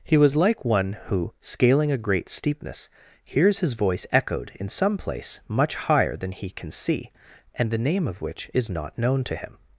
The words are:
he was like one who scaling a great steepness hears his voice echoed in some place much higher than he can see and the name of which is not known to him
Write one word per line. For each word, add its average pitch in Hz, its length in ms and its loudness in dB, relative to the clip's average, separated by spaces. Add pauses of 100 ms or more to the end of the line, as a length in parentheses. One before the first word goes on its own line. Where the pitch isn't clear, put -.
he - 140 2
was 143 180 6
like 196 300 2
one 98 320 0 (100)
who 90 240 0 (100)
scaling 143 500 2
a 135 60 0
great 101 300 -2
steepness - 640 -6 (340)
hears 190 360 2
his 143 140 0
voice 95 380 0
echoed 82 440 -2
in 98 120 -6
some 196 300 0
place - 500 -8
much 123 280 0
higher 110 420 2
than 92 140 -6
he 92 180 -8
can 80 220 -10
see - 400 -2 (440)
and 113 160 0
the 113 60 0
name 151 300 0
of 87 140 -6
which - 320 -6
is 120 160 0
not 78 280 -6
known 131 280 0
to - 100 -4
him - 240 -10 (200)